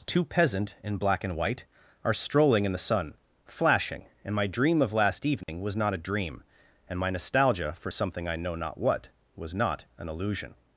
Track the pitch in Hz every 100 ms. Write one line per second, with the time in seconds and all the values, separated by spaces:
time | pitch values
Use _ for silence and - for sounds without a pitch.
0 | - 175 160 - 160 98 101 - 104 101
1 | 98 95 98 80 85 123 - _ _ _
2 | - - - 143 151 110 101 90 - 107
3 | 78 - _ _ - - 165 110 - -
4 | - _ 101 104 104 98 147 165 120 107
5 | 101 - 147 139 - 85 101 101 107 92
6 | 85 104 87 60 - _ _ _ _ 90
7 | 92 92 - 135 135 90 76 80 95 -
8 | 98 87 85 82 87 85 80 - 120 80
9 | - _ _ - 82 92 110 71 - _
10 | 85 80 101 101 62 - _